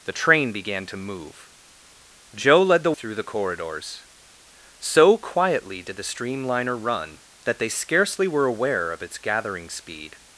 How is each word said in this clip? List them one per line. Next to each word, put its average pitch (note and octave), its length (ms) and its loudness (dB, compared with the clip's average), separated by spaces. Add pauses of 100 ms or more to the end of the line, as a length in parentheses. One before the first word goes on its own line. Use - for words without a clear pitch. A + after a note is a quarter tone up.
The - 60 -6
train D3+ 400 -2
began G2 360 -10
to G2 100 -14
move. F#2+ 540 -14 (800)
Joe C#3 300 6
led F3 200 4
the E3+ 80 2
through A2 240 -4
the G#2+ 140 -6
corridors. E2+ 760 -6 (720)
So F#3 400 8
quietly C#3 640 -2
did G2 140 -10
the G2+ 140 -8
streamliner B2 720 -4
run E2+ 400 -6 (260)
that A#2 140 0
they A2+ 100 -2
scarcely F#3+ 580 0
were D3 180 2
aware A2+ 460 0
of E2 100 -8
its - 160 -10
gathering G#2 520 -4
speed. D#2 480 -14 (200)